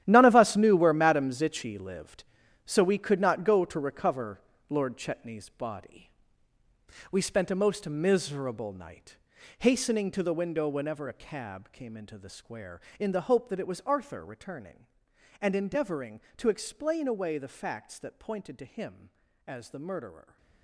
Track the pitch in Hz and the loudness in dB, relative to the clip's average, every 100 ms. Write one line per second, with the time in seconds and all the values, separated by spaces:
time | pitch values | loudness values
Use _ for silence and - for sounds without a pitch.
0 | - 233 254 233 208 202 220 185 165 156 | 8 10 12 10 8 6 6 8 6 6
1 | 160 151 135 123 156 - 120 101 95 85 | 4 4 0 -2 -4 -4 -10 -8 -10 -12
2 | 78 - _ _ _ _ - - 180 202 | -14 -20 _ _ _ _ 0 2 4 2
3 | - 190 190 165 185 208 175 165 139 - | 0 2 4 2 2 2 2 -4 -6 -2
4 | 190 131 107 98 _ _ _ 147 131 120 | -2 -2 -10 -12 _ _ _ -2 -2 -4
5 | - 135 120 110 - _ 120 98 - - | -8 -8 -10 -14 -16 _ -10 -10 -16 -20
6 | _ _ _ _ _ _ _ _ _ - | _ _ _ _ _ _ _ _ _ -20
7 | - 190 - 202 175 185 208 190 156 147 | -4 -4 0 -2 -2 0 0 0 -8 -2
8 | 180 190 143 143 131 110 107 92 82 85 | 2 2 0 -6 -6 -6 -10 -10 -16 -18
9 | - - _ _ - _ 233 254 - 220 | -20 -20 _ _ -20 _ 2 2 -2 -2
10 | 196 196 175 165 175 160 151 143 143 156 | -2 -4 -2 -2 -2 -2 -2 -2 -4 -6
11 | 139 - - 147 113 95 107 - 120 110 | -10 -12 -14 -10 -10 -12 -16 -18 -16 -14
12 | 104 107 95 - _ 113 92 87 - - | -16 -18 -18 -20 _ -16 -14 -16 -20 -6
13 | 202 185 160 240 240 185 175 175 - 285 | -4 -2 2 0 2 -6 -6 -6 -2 -4
14 | - 104 82 110 - 160 92 - 135 _ | -4 -14 -12 -16 -14 -14 -16 -20 _ _
15 | _ _ _ _ 202 196 196 165 214 151 | _ _ _ _ -4 -2 -2 -4 -4 -6
16 | 120 107 _ - 233 190 - - 302 330 | -8 -16 _ -2 -2 -2 -8 -6 -4 -2
17 | 269 214 175 151 135 - 190 110 - - | -4 -4 -4 -4 -8 -10 -8 -8 -12 -16
18 | 127 _ - 214 - 131 135 - 160 92 | -16 _ -10 -10 -10 -16 -16 -12 -12 -14
19 | 95 _ _ _ - 127 113 135 165 185 | -20 _ _ _ -14 -14 -12 -12 -8 -10
20 | 110 80 - _ _ _ | -10 -18 -20 _ _ _